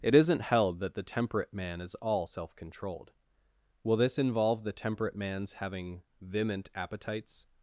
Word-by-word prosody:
It - - +5
isn't 155 +3 +9
held 100 -7 +4
that 95 -1 -4
the 100 - -4
temperate 120 +3 -1
man 90 -3 -5
is 90 +3 -7
all 110 -6 +1
self 80 0 -8
controlled. 80 0 -10 0.7
Will 110 0 +4
this 125 +5 +4
involve 115 -4 +3
the 105 -2 -3
temperate 110 +1 -2
man's 100 0 -4
having 90 -2 -7 0.2
vehement 100 +1 -2
appetites? 105 - -6
105 Hz, 155 wpm, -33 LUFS, 95-110 Hz, 0.7 s, isn't